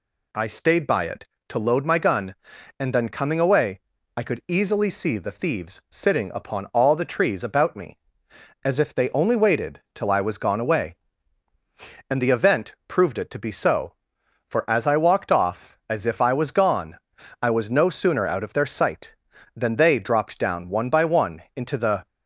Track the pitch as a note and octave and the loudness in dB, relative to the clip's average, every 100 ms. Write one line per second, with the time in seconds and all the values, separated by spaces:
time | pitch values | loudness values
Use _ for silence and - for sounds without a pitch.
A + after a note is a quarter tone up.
0 | _ _ _ G#2 A2 - D#3+ E3+ C#3 G#2+ | _ _ _ -6 -6 -2 0 2 2 0
1 | E2+ - - _ _ A#2+ A2 B2 C#3+ E3 | -2 -8 -16 _ _ -4 0 0 0 0
2 | F3+ B2 F#2+ - - - - _ C3+ B2 | 2 0 -4 -12 -20 -20 -20 _ -2 0
3 | A#2 - C#3+ D#3+ E3+ G3 A2+ F#2 _ _ | -2 -4 -2 0 4 4 2 -6 _ _
4 | _ - - A#2+ - F3 G3 G#3 G#3 - | _ -10 -6 -8 -2 -2 0 0 -2 -2
5 | E3+ G#2+ G2 - F3+ A2 E2 - _ - | -4 -4 -6 -6 -4 -4 -8 -16 _ -2
6 | G3+ D#3 F#2+ - - G#2 G2 A#2+ C3 D3+ | 0 0 -4 -8 -6 -8 -2 4 4 4
7 | D#3+ - E3+ F#2+ A2+ C#3 D#3 G#2 F2+ _ | -2 -2 -2 -2 -2 0 0 -2 -16 _
8 | _ _ _ - - _ C#3 C3 C#3+ - | _ _ _ -20 -20 _ -2 0 -2 0
9 | B2+ C3+ G3 A#3 G#3 C#3 D#2 C#2+ _ - | 0 0 0 2 2 2 -2 -10 _ -6
10 | G#2 G2 G2+ G#2 G#2 G#2 B2+ D#3 D#2+ - | 0 2 0 -2 -2 -2 0 -2 -2 -10
11 | _ _ _ _ _ _ _ _ - - | _ _ _ _ _ _ _ _ -20 -20
12 | _ C3+ B2+ A#2+ F#3+ C#3+ - - _ - | _ -2 2 4 4 2 -4 -18 _ 0
13 | F3+ G#2+ F#2 G#2 G#2+ - F3+ G2+ D2+ _ | 2 0 -8 -8 -6 -2 0 0 -4 _
14 | _ _ _ _ _ A#2 - A2+ D3 D3+ | _ _ _ _ _ -4 0 0 2 2
15 | E3+ G3 - D3+ F2+ - - _ - A2 | 4 2 2 2 2 -2 -20 _ -8 -2
16 | A2+ A2 B2 C3+ D3+ - F#3+ A2+ D#2+ D#2+ | -2 2 2 2 0 2 2 0 -4 -16
17 | _ _ - - A#2+ A2+ G#2+ C3 F3 - | _ _ -20 -4 0 0 2 2 2 2
18 | F#3 C3+ F#2 F#2 G#2 D3 C#3+ - C#3 - | 0 2 0 -2 -2 -2 -2 0 -2 -2
19 | - _ _ - - - A#2 A2+ E3 C3 | -18 _ _ -20 -20 -4 -4 4 4 4
20 | F#2+ A2+ G#2 - G#2 F2 F2 G2+ B2 D#3 | 2 0 0 -4 -4 -4 -4 -4 0 0
21 | E3 E3 G2 D#2+ - - B2 B2+ A2 G2+ | 2 0 0 -6 -14 -10 -6 -2 -2 -2
22 | - _ | -6 _